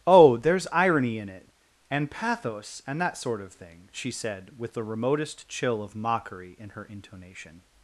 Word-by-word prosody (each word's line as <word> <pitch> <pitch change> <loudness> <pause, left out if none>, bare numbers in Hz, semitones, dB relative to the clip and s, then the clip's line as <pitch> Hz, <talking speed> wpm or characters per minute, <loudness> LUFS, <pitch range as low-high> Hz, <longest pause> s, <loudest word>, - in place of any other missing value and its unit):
"Oh, 175 -9 +11
there's 165 +9 +2
irony 155 -10 +3
in 100 -2 -10
it, 95 -1 -19 0.4
and 145 +1 -1
pathos, 225 - -5
and 145 +6 -5
that 175 - -1
sort 115 -5 -5
of 95 -1 -15
thing," 95 0 -22
she 125 - -7
said, 105 -3 -8
with 115 0 -9
the 115 - -6
remotest 130 +8 -3
chill 120 -6 -2
of 105 +1 -14
mockery 110 -5 -5
in 105 -3 -17
her 105 +1 -14
intonation. 95 -4 -18
115 Hz, 175 wpm, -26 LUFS, 100-140 Hz, 0.4 s, Oh